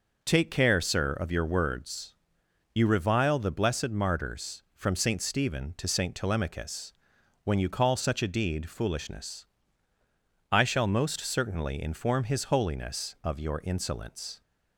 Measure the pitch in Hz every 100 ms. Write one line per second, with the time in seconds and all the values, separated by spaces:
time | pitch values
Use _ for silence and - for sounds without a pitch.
0 | _ _ - 165 160 - 127 95 - 95
1 | 71 71 85 85 80 92 78 62 - -
2 | - _ _ _ _ _ _ 110 110 107
3 | 87 113 139 147 95 80 110 123 135 104
4 | 98 82 65 58 - - _ _ 98 92
5 | 120 107 - 139 135 69 69 - 90 -
6 | 90 - 95 110 90 - 57 - - _
7 | _ _ _ _ - 101 92 - 127 127
8 | - 123 107 101 101 80 85 - 113 76
9 | - - - - - _ _ _ _ _
10 | _ _ _ _ _ 101 127 139 107 107
11 | 156 - - - 117 87 71 71 78 80
12 | 117 127 110 135 - 139 98 67 60 -
13 | - - 82 71 76 76 - 90 - 64
14 | 57 - - - _ _ _